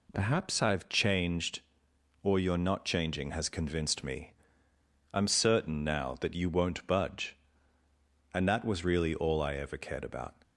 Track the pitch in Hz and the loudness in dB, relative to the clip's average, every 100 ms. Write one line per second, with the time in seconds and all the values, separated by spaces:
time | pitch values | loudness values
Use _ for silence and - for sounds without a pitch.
0 | - - 101 160 - - 113 95 - - | -4 -2 2 0 0 0 2 2 0 0
1 | 104 95 87 85 - - _ _ _ _ | 2 4 2 0 -4 -8 _ _ _ _
2 | _ _ 101 98 92 87 90 98 - 92 | _ _ 2 4 4 2 2 0 0 0
3 | 80 76 71 82 78 - 78 80 76 - | 0 -2 -4 -4 -4 -4 -2 -2 -2 -4
4 | 71 65 73 _ _ _ _ _ _ _ | -4 -8 -10 _ _ _ _ _ _ _
5 | _ 101 98 - 113 113 - 76 76 73 | _ 0 2 2 4 4 2 -2 0 -2
6 | 65 65 85 87 90 85 87 82 - 92 | -2 -4 -4 -2 0 2 0 -2 0 0
7 | 80 95 - - _ _ _ _ _ _ | 0 -6 -12 -12 _ _ _ _ _ _
8 | _ _ _ 92 92 113 113 92 87 87 | _ _ _ 0 2 2 0 0 2 2
9 | 80 78 82 78 73 69 69 73 - 67 | 2 0 0 0 0 -2 -6 -8 -8 -8
10 | - 62 60 - _ | -6 -8 -10 -12 _